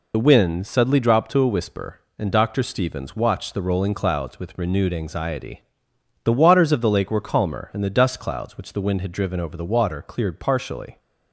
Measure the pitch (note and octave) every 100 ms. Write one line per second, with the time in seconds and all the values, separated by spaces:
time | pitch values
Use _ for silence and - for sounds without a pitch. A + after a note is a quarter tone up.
0 | _ A2 B2+ C3 F2+ E2+ G2 - A#2+ C#3
1 | A#2 A2 - C#3 C3 G2 - - G1+ -
2 | _ - G#2 G#2+ A2 - B2 - F2 D2
3 | C2+ - A#2 F2+ - - F2+ F2+ G2 G#2
4 | F#2+ D2 C2 - F2 - F2 F#2+ F#2+ E2
5 | E2 D#2+ E2 D2 A1 - _ _ _ _
6 | _ _ - A#2 D#3+ F#3 D#3 C#3 A2+ G2+
7 | G2 G#2+ - C3+ F2+ A#1+ - G#2 G2 G2+
8 | B2+ - - B1+ - - - G#2 G2 G2
9 | F2+ F2+ F#2+ F2 E2 D#2+ E2+ A#2 G2 D2
10 | - - G#2 E2 - B2+ - B1+ G1+ -
11 | _ _ _